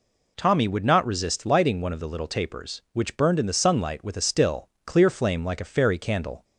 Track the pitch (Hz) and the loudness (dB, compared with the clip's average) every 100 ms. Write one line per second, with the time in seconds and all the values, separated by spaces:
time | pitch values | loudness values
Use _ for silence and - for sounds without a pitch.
0 | _ _ _ - 180 185 107 98 107 175 | _ _ _ -4 0 2 0 0 2 2
1 | 120 92 90 - 110 156 160 92 90 82 | 2 -4 -4 -4 2 2 4 0 -4 -4
2 | 80 80 80 110 85 - - - _ 117 | -6 -6 -6 -4 -4 -8 -14 -16 _ -4
3 | 110 - 151 175 104 87 180 156 80 78 | -4 0 2 2 0 2 2 2 -2 -6
4 | 104 90 - - 110 69 - _ - 175 | -8 -4 -2 2 2 0 -10 _ 0 4
5 | 180 - 113 87 87 90 - - 127 87 | 4 4 -2 0 -4 -6 -4 0 2 0
6 | - 101 78 62 _ | -2 -4 -4 -12 _